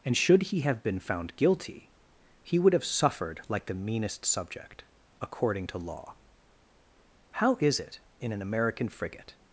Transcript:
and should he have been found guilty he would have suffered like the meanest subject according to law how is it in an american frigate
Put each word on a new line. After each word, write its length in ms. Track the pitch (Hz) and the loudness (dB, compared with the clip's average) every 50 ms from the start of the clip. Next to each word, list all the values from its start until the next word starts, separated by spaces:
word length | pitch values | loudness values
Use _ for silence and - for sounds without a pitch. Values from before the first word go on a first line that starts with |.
| _ | _
and 140 | 135 120 | 0 0
should 260 | - - - 175 190 185 | 2 6 6 6 6 6
he 180 | - 208 175 | 2 -2 0
have 220 | 131 143 127 110 - | 0 0 -2 0 -2
been 160 | 110 95 95 | -2 -2 -2
found 380 | - - 98 87 85 87 - | -2 -4 -4 -4 -4 -8 0
guilty 560 | - 135 175 190 160 - - - - - - _ _ _ _ _ _ - _ - _ | 2 4 4 4 2 -2 -12 -14 -14 -18 -20 _ _ _ _ _ _ -20 _ -20 _
he 160 | _ - 170 175 | _ 0 0 6
would 140 | 175 190 | 6 6
have 120 | 180 160 - | 6 4 0
suffered 580 | - - - 160 139 - - 92 82 80 - - - | -2 0 2 2 2 2 0 -8 -8 -8 -12 -6 -4
like 180 | 107 101 - | -4 -4 -4
the 80 | - 95 | -4 -6
meanest 500 | 92 95 107 113 113 110 98 - - - | -4 -4 -4 -2 -2 -2 -4 -6 -4 -2
subject 600 | - - 98 90 - - - - - - - - _ _ _ _ _ _ _ | -2 -2 -2 -4 -8 -12 -14 -14 -16 -18 -20 -20 _ _ _ _ _ _ _
according 460 | - - - - - 113 101 98 92 90 | -12 -12 -4 -2 0 0 0 -2 -6 -6
to 100 | - 95 | -8 -8
law 360 | 85 85 82 - - - - - - - _ _ _ _ _ _ _ _ _ _ _ _ _ _ _ _ _ _ _ _ | -8 -8 -8 -10 -12 -16 -18 -20 -20 -20 _ _ _ _ _ _ _ _ _ _ _ _ _ _ _ _ _ _ _ _
how 260 | - - - 262 254 - | -4 2 2 2 4 4
is 200 | 151 147 131 - | 2 2 2 2
it 220 | 80 - - - _ - _ _ | -6 -8 -14 -20 _ -20 _ _
in 100 | - 117 | -6 -6
an 100 | 110 101 | -4 -4
american 480 | 95 98 107 113 113 113 - - 127 110 | -4 -2 0 0 0 0 0 -2 -4 -4
frigate 460 | - - - 82 - - - - - _ _ _ | -4 -6 -8 -8 -8 -12 -20 -20 -20 _ _ _